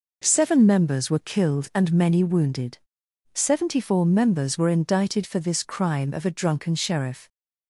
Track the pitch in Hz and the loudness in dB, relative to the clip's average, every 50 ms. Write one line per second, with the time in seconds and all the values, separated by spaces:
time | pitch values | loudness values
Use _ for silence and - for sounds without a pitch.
0 | _ _ _ _ - - - - 311 - 339 277 226 202 202 190 170 147 139 131 | _ _ _ _ -2 -2 0 0 2 2 4 6 6 6 6 4 2 0 0 -4
1 | 127 - 156 156 _ - - 208 185 156 143 143 139 - _ 196 190 165 165 175 | -2 -2 -2 -4 _ -4 -2 0 0 2 0 -2 -4 -4 _ 0 0 2 2 2
2 | 175 170 165 175 185 170 180 175 151 139 131 139 127 120 - _ _ _ _ _ | 2 4 2 2 2 2 2 0 0 0 -2 -4 -8 -8 -10 _ _ _ _ _
3 | _ _ _ _ _ _ _ - - - 285 302 349 330 - 269 - - 196 180 | _ _ _ _ _ _ _ -6 0 0 0 0 0 -2 -2 -4 -2 0 0 2
4 | 175 170 180 208 240 233 190 151 139 135 - - 165 170 170 165 160 - 196 190 | 2 4 2 4 2 2 0 0 -2 -4 -2 0 0 2 2 0 0 0 0 0
5 | 196 196 - 214 185 - - 190 156 175 170 - - - - - 190 175 151 139 | 0 0 -2 -4 -6 -4 -6 -4 -4 -2 -4 -4 -6 -8 -6 -4 -2 -2 -2 -2
6 | 139 139 143 - 156 185 160 - 190 170 151 143 - 165 165 156 - - 180 151 | -4 -4 -6 -4 -6 -6 -6 -2 -2 -2 -2 -2 -2 -4 -4 -4 -2 -4 -2 -2
7 | 131 127 135 - - _ _ _ _ _ _ _ _ | -4 -6 -8 -12 -18 _ _ _ _ _ _ _ _